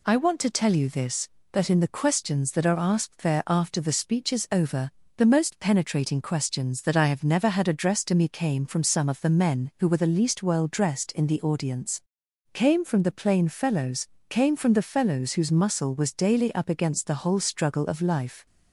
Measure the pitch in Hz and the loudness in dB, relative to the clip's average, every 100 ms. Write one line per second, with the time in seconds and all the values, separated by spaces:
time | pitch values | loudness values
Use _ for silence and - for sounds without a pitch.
0 | - 240 330 330 254 - 220 170 135 139 | 2 2 2 0 -4 0 2 2 0 -2
1 | 127 - - - _ 202 180 180 170 - | -4 -6 -8 -14 _ -2 2 2 2 0
2 | 294 - - 143 135 - 165 170 175 214 | 0 0 -2 -2 -2 0 0 2 0 -2
3 | - _ 170 151 - 175 170 185 156 147 | -4 _ 0 0 0 0 0 -4 -2 -4
4 | - 240 - 240 - 190 156 139 131 _ | -2 -4 -2 -4 -2 0 0 -2 -6 _
5 | - - 233 277 330 _ 185 202 165 147 | -20 2 4 4 2 _ 2 2 2 -2
6 | 135 143 - 160 - - 127 127 - 160 | -2 -4 -2 -4 -2 -4 -4 -2 0 2
7 | 151 139 151 170 220 190 190 151 180 208 | 2 2 2 2 2 2 0 0 0 -2
8 | - 180 165 - 165 135 139 165 151 170 | 0 2 2 -2 -2 -2 -2 -2 0 0
9 | 139 135 160 165 180 127 131 _ 180 165 | 0 0 2 2 2 0 -4 _ 0 2
10 | 165 170 240 - 185 165 160 - 190 135 | 2 2 0 0 0 0 0 0 -2 -2
11 | - - 151 151 156 151 135 127 - - | -8 -2 -2 0 -2 -2 -4 -6 -8 -10
12 | _ _ _ _ _ - 254 339 339 208 | _ _ _ _ _ 0 2 2 2 0
13 | 180 - 208 190 165 - 269 190 131 123 | 0 0 0 2 2 0 -2 0 -2 -6
14 | - - _ - 277 302 254 214 - 269 | -10 -16 _ 0 0 2 2 2 2 -2
15 | 240 135 127 - 160 160 202 - 139 135 | 0 0 -2 -2 0 2 2 -2 -4 -2
16 | 147 - 190 233 233 180 175 165 165 143 | -4 0 0 2 0 -2 -4 -2 -2 -2
17 | - 143 175 196 - - 151 147 147 156 | -4 -4 0 0 -2 -2 -2 0 -4 -2
18 | 175 160 123 - _ _ _ | -2 -2 -4 -12 _ _ _